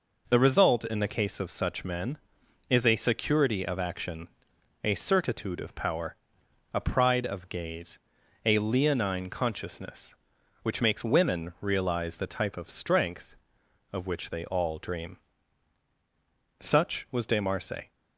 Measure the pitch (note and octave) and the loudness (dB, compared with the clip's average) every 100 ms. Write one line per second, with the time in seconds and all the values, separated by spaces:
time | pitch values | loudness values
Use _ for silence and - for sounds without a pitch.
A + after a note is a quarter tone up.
0 | _ _ _ A#2+ C3+ C#3+ F3+ A#2+ - A2 | _ _ _ 4 6 6 6 4 0 -2
1 | G#2 - G#2 - F#2 - F#2 - F2+ F2 | -2 0 -2 -2 -6 -2 -2 -2 -6 -4
2 | G2+ D3+ _ _ _ _ _ B2 A#2 A2 | -4 -6 _ _ _ _ _ 4 6 4
3 | - A#2 - D3+ C3+ G2+ F#2 F2+ F2+ - | 2 0 2 2 4 2 -2 -2 -2 -4
4 | - D#2+ E2 _ _ _ _ _ G#2+ G2+ | -8 -8 -12 _ _ _ _ _ -2 0
5 | - F#3+ - - G2 F2 F#2 - F#2 E2 | 2 2 2 -4 -4 -6 -8 -4 -4 -2
6 | E2 - _ _ _ _ _ G#2 - - | -6 -10 _ _ _ _ _ -2 0 2
7 | B2+ B2 A#2+ F#2 - F2+ E2 E2 E2+ - | 4 2 -2 -6 -6 -6 -6 -8 -12 -16
8 | _ _ _ _ A2+ G#2+ G#2+ B2+ D3 C3+ | _ _ _ _ 2 4 4 2 2 2
9 | G2+ F#2 F#2 - B2 A2 F#2+ - F#2+ - | 0 -2 -4 -2 -2 -2 -10 -10 -12 -12
10 | - - _ _ _ _ A2+ - A2+ G#2 | -16 -18 _ _ _ _ -6 2 0 2
11 | A2+ D3 F3 F2 E2+ - G2+ G2 F#2 E2+ | 2 4 4 0 -4 -6 0 0 2 0
12 | E2+ - F#2+ - G#2 F2+ E2+ - - F3+ | -4 -6 -8 -2 -4 -4 -8 -8 0 2
13 | F2+ F2+ - - _ _ _ _ _ F#2+ | 0 -6 -16 -20 _ _ _ _ _ -6
14 | F#2 F2 - E2+ - F#2 E2+ D#2 - E2+ | -4 -4 -4 -8 -4 -2 -2 -4 -6 -6
15 | E2+ - _ _ _ _ _ _ _ _ | -8 -12 _ _ _ _ _ _ _ _
16 | _ _ _ _ _ _ - D3 F3 - | _ _ _ _ _ _ 4 4 4 -6
17 | - B2 A2+ G#2+ G2 F#2+ - F2 - _ | -4 -4 0 0 2 -2 -4 -8 -12 _
18 | _ | _